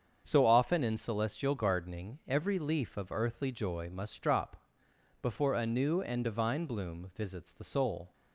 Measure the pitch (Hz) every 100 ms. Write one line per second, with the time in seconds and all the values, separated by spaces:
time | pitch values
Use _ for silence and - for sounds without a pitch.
0 | _ _ - 147 120 117 - 170 120 110
1 | - 104 107 - 139 143 107 92 87 85
2 | 95 135 - 139 175 190 147 160 113 -
3 | 92 82 117 - 135 120 101 85 85 92
4 | 104 - 156 123 - - _ _ _ _
5 | _ _ 123 - 139 113 113 120 143 175
6 | - 123 117 107 113 143 160 110 90 82
7 | 90 - 104 92 - - - 139 127 87
8 | 90 _ _